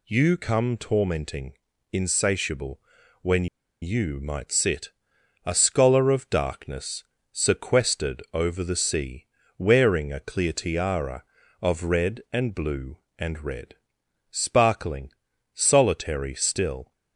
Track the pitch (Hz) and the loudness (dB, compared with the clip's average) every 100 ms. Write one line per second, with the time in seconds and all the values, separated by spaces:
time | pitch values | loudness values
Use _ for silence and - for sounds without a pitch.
0 | _ 110 156 175 - 110 123 117 - 107 | _ 2 2 2 0 0 0 -4 0 2
1 | 98 80 76 73 67 - _ _ _ 95 | 2 -2 -4 -8 -10 -16 _ _ _ -4
2 | 92 - 101 95 - 71 69 67 _ _ | -2 0 0 0 -4 -6 -8 -12 _ _
3 | _ _ 87 90 90 _ _ _ 85 101 | _ _ 0 2 0 _ _ _ -4 -2
4 | 80 69 73 73 62 - 101 73 - _ | -2 -4 -6 -6 -4 0 0 -2 -8 _
5 | _ _ _ _ - - - - 131 131 | _ _ _ _ -4 0 2 6 6 6
6 | 131 135 - 82 67 - - 67 - - | 4 0 0 0 0 -6 -12 -10 -10 -12
7 | _ _ _ - - 98 - 127 117 - | _ _ _ -4 0 0 2 2 2 -2
8 | 71 64 - 82 85 87 87 87 - 80 | -4 -6 -8 -2 -2 -2 -4 -2 -2 -2
9 | 67 62 _ _ _ - 95 127 123 87 | -4 -12 _ _ _ -4 4 6 6 2
10 | 73 69 - - 87 - 90 82 92 90 | -2 -8 -6 -2 -2 -2 -4 -2 -2 -2
11 | 69 65 _ _ _ _ 90 82 85 87 | -4 -10 _ _ _ _ -2 -2 0 0
12 | 87 - - 120 127 95 76 69 65 67 | 0 -4 -6 -4 -4 -4 -4 -4 -8 -14
13 | _ _ 85 78 73 62 - - _ _ | _ _ -6 -4 -6 -8 -12 -20 _ _
14 | _ _ _ - - 127 113 107 - 69 | _ _ _ -8 2 4 4 2 -4 -6
15 | 67 _ _ _ _ - - 143 120 82 | -10 _ _ _ _ -2 4 6 6 2
16 | - 71 69 64 - - 87 65 64 _ | -2 -4 -4 -4 -4 -2 -4 -4 -14 _
17 | _ | _